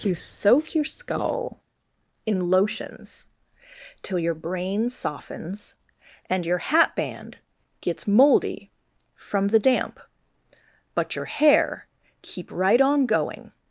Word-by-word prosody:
You 195 -4 0
soak 250 - +5
your 315 -2 +1
skull - - 0 0.6
in 185 -5 -1
lotions 190 +3 0 0.8
till 190 - -3
your 170 -1 -1
brain 185 +7 -3
softens 195 - -2 0.5
and 185 -1 -1
your 175 +1 0
hat 315 - +2
band - - -6 0.4
gets - - -3
moldy 255 +8 +3 0.4
from 200 0 -2
the 225 +1 +4
damp, 255 +4 0 1.0
but - - -1
your - - -5
hair 295 0 +2 0.4
keep 180 - -9
right 195 +8 +2
on 280 0 +3
going. 220 -3 -2
205 Hz, 115 wpm, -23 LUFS, 185-270 Hz, 1.0 s, soak